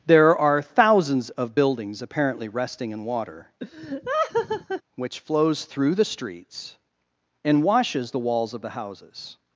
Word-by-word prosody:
There 160 0 +8
are 145 -2 +3
thousands 145 - +4
of 120 -3 -6
buildings 120 -7 0
apparently 130 -3 -3
resting 125 +1 -6
in 110 0 -10
water, 110 -8 -7 1.4
which 125 -1 -7
flows 155 0 0
through 145 +1 0
the 220 +1 +3
streets, 85 - -10 0.7
and 150 0 +3
washes 160 - +1
the 135 - -4
walls 120 -1 -2
of 120 - -10
the - - -9
houses. 100 -3 -12
135 Hz, 130 wpm, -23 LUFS, 115-155 Hz, 1.4 s, There